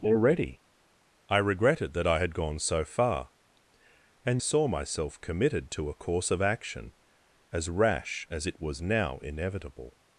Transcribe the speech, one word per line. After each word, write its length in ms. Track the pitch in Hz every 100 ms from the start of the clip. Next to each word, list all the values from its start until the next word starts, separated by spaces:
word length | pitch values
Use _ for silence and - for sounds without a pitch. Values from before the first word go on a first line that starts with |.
Already 580 | 107 110 120 165 67 64 _ _ _ _ _ _ _
I 80 | 101
regretted 560 | 101 92 117 160 82
that 140 | 85 85
I 100 | 80
had 160 | 90
gone 240 | 80 78 78
so 260 | - 82
far, 460 | 78 - 123 78 62 _ _ _ _ _ _ _ _ _
and 160 | 123 127
saw 300 | - 151 147
myself 520 | 76 65 - 76 -
committed 520 | - 85 139 87 65
to 180 | - 73
a 40 |
course 380 | - - 87 -
of 100 | 90
action 520 | 98 113 - - 55 _ _ _ _ _ _
as 180 | 87 82
rash 580 | 87 110 80 - - -
as 180 | 80 87
it 140 | -
was 200 | 78 73
now 360 | 90 110 82 67
inevitable. 800 | - 76 92 98 - - 62 _ _